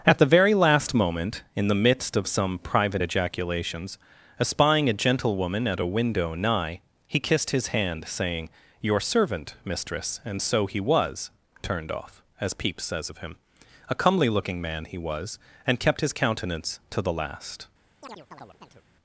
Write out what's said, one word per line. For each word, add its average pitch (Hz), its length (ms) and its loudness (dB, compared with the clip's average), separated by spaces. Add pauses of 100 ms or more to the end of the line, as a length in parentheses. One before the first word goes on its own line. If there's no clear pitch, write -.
At - 120 8
the 156 80 8
very 185 300 6
last 151 400 4
moment, 87 480 0 (120)
in 101 120 0
the 101 80 2
midst 120 420 2
of 98 80 0
some 92 320 -2
private 101 460 0
ejaculations, 87 960 -4 (400)
espying 147 500 4
a 110 40 2
gentlewoman 107 720 0
at 92 140 -2
a 90 120 0
window 101 420 0
nigh, 90 440 -2 (260)
he - 140 -4
kissed - 320 0
his 131 180 0
hand, 87 380 -2
saying, 85 420 -4 (320)
"Your 104 200 2
servant, 120 640 -2
mistress," - 600 -6
and 101 160 -6
so 107 260 0
he 104 120 -6
was 98 520 -2 (320)
"turned 80 280 -4
off," - 320 -10 (160)
as 98 140 -4
Pepys - 320 -4
says 82 260 -6
of 82 100 -14
him, 80 200 -12 (500)
"a 127 60 -2
comely 180 340 4
looking 98 320 -2
man 80 240 -6
he - 140 -10
was, 82 400 -8 (280)
and 127 140 0
kept - 220 2
his 151 100 -2
countenance 92 680 -2 (120)
to 113 100 -2
the 90 120 0
last. - 560 -8 (1400)